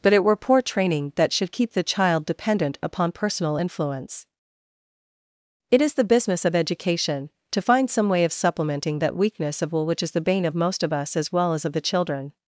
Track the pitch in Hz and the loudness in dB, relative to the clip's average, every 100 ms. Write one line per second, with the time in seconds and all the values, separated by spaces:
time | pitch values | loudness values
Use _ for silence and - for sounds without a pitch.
0 | 196 202 208 214 - 262 - - 185 151 | 6 4 4 0 4 2 2 -2 0 0
1 | 143 - 156 - 185 - 233 185 170 - | -2 0 0 0 -4 -2 -2 0 -2 0
2 | 185 165 151 160 226 214 147 - 160 - | 2 2 -2 -4 0 0 0 -2 -8 -2
3 | 170 - 208 - 160 151 175 - 147 135 | -4 -2 -4 -2 -2 -2 -4 -2 -4 -4
4 | - - - _ _ _ _ _ _ _ | -8 -12 -12 _ _ _ _ _ _ _
5 | _ _ _ _ _ _ _ 254 294 - | _ _ _ _ _ _ _ 2 4 0
6 | 214 233 - 175 175 170 160 170 190 170 | 2 2 2 0 0 0 0 -2 -2 -2
7 | - 139 143 _ _ 202 214 254 262 - | -2 -4 -8 _ _ -2 2 2 2 0
8 | 208 180 170 - 180 - 156 143 160 151 | 2 2 2 2 0 0 -2 -2 -4 -2
9 | 160 - 214 - 151 - 156 165 156 165 | -2 0 -2 0 -6 -2 -2 -2 -2 -2
10 | 165 170 160 190 170 165 170 190 160 151 | -2 -2 0 0 0 0 -2 -2 -2 -2
11 | 143 165 151 175 175 156 156 156 - 185 | -2 -4 -2 0 0 0 -2 -2 -2 -2
12 | 170 139 139 _ _ | 0 -4 -8 _ _